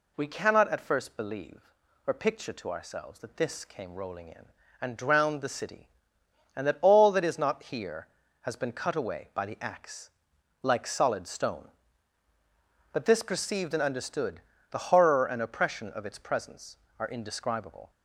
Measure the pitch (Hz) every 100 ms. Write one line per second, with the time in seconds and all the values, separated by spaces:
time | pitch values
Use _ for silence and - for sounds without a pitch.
0 | _ - 147 170 208 214 208 147 - 139
1 | - - 104 104 82 - _ _ _ _
2 | - 131 220 220 - - 95 87 - 90
3 | 64 - 113 - 160 - - - 92 90
4 | 95 87 82 - - _ _ _ 127 113
5 | 127 151 151 147 135 - 107 - _ _
6 | _ _ _ _ _ - 139 143 185 208
7 | 214 190 175 156 143 - - 127 92 78
8 | - _ _ _ - 117 120 - 180 160
9 | 107 80 67 - 101 113 117 92 - -
10 | - _ _ _ _ _ 131 120 - -
11 | 139 101 85 - 120 78 - _ _ _
12 | _ _ _ _ _ _ _ _ _ 143
13 | 135 220 - 185 - 202 170 156 143 127
14 | - 151 110 85 _ _ _ - - 180
15 | 170 139 127 120 113 - 170 - 107 -
16 | 101 - - 131 - - - - _ _
17 | 110 123 104 - 123 113 87 98 107 _